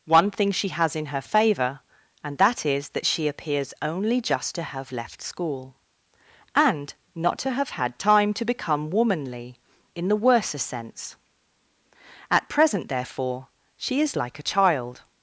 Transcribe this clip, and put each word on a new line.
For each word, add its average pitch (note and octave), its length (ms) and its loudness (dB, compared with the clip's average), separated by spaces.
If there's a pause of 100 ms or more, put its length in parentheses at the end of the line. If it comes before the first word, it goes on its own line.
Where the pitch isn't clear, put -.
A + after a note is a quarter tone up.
One E3 260 6
thing G3+ 200 2
she G3 180 -2
has D#3+ 260 0
in D#3 120 -4
her C#3 140 -4
favour C#3+ 600 2 (420)
and C#3+ 140 -6
that A3+ 280 2
is C#3+ 240 0
that - 160 -6
she D#3 220 0
appears C#3+ 540 -4
only G3+ 400 0
just - 340 -2
to E3+ 80 -4
have C3+ 280 -8
left A#2+ 300 -8
school, C3+ 540 -6 (800)
and E3+ 380 2 (220)
not E3 240 0
to C4+ 120 -4
have C4+ 200 -2
had B2 260 -4
time G#3 360 4
to A3 120 -4
become D#3 440 -2
womanly C#3+ 680 -2 (380)
in F3 120 -2
the G3+ 80 4
worser A3 420 2
sense. - 580 -10 (1120)
At - 220 2
present, C#4+ 400 2
therefore, B2+ 580 -4 (300)
she C4 240 -2
is D4+ 140 -2
like B2 240 -4
a D3+ 40 -12
child. C#3 600 0 (200)